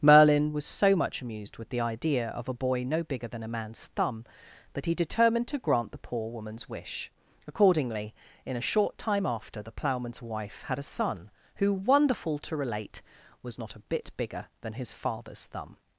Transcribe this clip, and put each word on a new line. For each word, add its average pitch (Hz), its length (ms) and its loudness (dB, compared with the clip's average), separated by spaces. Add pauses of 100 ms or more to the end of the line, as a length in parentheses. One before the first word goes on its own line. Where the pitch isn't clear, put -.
Merlin 151 480 8
was 151 140 -2
so 196 300 4
much - 260 -2
amused 110 380 -8
with 113 100 -10
the 120 120 0
idea 117 480 0
of 120 200 -6
a 127 60 -2
boy 127 280 0
no 151 200 -2
bigger 127 240 -6
than 113 160 -8
a 113 100 -6
man's 110 420 -8
thumb, 120 300 -2 (480)
that - 140 -4
he 165 80 0
determined 233 520 2
to 285 120 -6
grant 120 320 0
the - 80 -14
poor 113 320 -6
woman's 110 360 -10
wish. - 440 -8 (360)
Accordingly, 131 680 2 (300)
in 127 100 -4
a 117 60 -2
short - 360 0
time 202 280 -2
after, 113 360 -4
the 113 100 -12
ploughman's 123 500 -4
wife 110 460 -6
had 160 100 -2
a 143 60 -2
son, 110 460 -2 (260)
who, 202 180 2
wonderful 214 640 2
to - 180 -6
relate! 113 460 -4 (400)
was 123 160 -8
not 113 180 -10
a 107 40 -16
bit - 360 -4
bigger 101 300 -4 (160)
than 110 120 -6
his 120 200 -4
father's - 520 -6
thumb. 82 300 -10 (240)